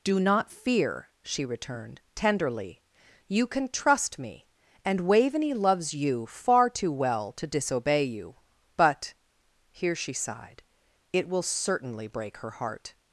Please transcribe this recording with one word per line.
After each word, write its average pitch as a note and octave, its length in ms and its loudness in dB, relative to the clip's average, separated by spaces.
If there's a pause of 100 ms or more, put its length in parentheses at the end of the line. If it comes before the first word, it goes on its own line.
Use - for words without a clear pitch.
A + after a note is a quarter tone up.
"Do G3 160 2
not G3 300 2
fear," D3+ 600 -2 (120)
she - 240 -6
returned, A#2+ 560 -10 (140)
tenderly. C3 680 -2 (460)
"You G#3+ 180 0
can C4+ 240 -4
trust - 480 2
me, A2 300 -14 (360)
and F#3+ 180 0
Waveney C4 520 4
loves F#3+ 400 2
you C#3 320 -2
far B3 440 4
too F3+ 220 -2
well B2 420 -2
to - 120 -8
disobey C#3+ 580 0
you; G#2+ 320 -8 (420)
but" D#3 360 4 (580)
here E3+ 240 -2
she - 180 -8
sighed - 500 -8 (500)
"it F3+ 140 2
will F3+ 160 -2
certainly B2 640 -4
break G#2+ 300 -10
her A2+ 160 -10
heart. - 440 -10 (180)